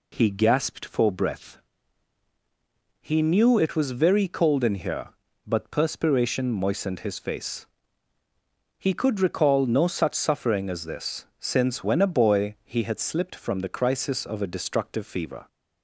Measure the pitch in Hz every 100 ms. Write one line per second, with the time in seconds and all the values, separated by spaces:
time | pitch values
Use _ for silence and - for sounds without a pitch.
0 | _ - 110 98 107 131 - - - -
1 | 110 92 87 71 - - _ _ _ _
2 | _ _ _ _ _ _ _ _ _ _
3 | - 156 156 185 240 233 160 160 143 123
4 | 165 208 190 - 165 143 120 98 87 73
5 | 60 _ _ _ - 110 - - 160 -
6 | 165 131 120 - 127 107 95 98 98 92
7 | 104 - - 73 - - - _ _ _
8 | _ _ _ _ _ _ _ _ 190 180
9 | 269 202 185 - 147 139 131 123 180 -
10 | 160 - - 147 123 101 98 87 82 76
11 | - - - _ - 131 127 120 101 139
12 | 196 147 110 101 101 - _ 120 107 104
13 | - 160 175 - - 95 95 - 123 135
14 | - 131 - 104 98 90 - 117 - 117
15 | 101 95 76 60 - _ _ _